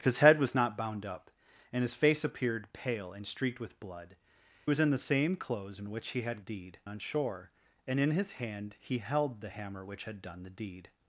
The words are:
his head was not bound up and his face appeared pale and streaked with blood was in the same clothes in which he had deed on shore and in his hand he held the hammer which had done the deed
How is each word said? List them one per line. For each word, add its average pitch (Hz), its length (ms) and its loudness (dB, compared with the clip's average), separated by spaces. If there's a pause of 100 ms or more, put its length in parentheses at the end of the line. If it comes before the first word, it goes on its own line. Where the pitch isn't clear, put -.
his 123 160 4
head 151 200 12
was 135 160 2
not 120 220 2
bound 107 280 -4
up 92 240 -10 (420)
and 123 100 0
his 123 120 0
face 151 300 4
appeared 117 500 -2
pale 101 400 -4
and 101 140 -10
streaked - 320 -4
with 110 200 -10
blood 87 360 -12 (500)
was 147 140 2
in 151 120 6
the 131 60 4
same 151 380 2
clothes 101 440 -6
in 101 100 -8
which 110 200 -6
he 123 120 -2
had 113 200 -6
deed 95 440 -10
on 104 140 -10
shore 101 540 -4 (340)
and 131 140 0
in 147 120 4
his 190 200 0
hand 104 480 -6
he 123 200 -2
held 127 420 0
the 104 80 -8
hammer 98 360 -8
which 98 200 -10
had 104 180 -10
done 90 220 -10
the 92 60 -10
deed 92 400 -8 (180)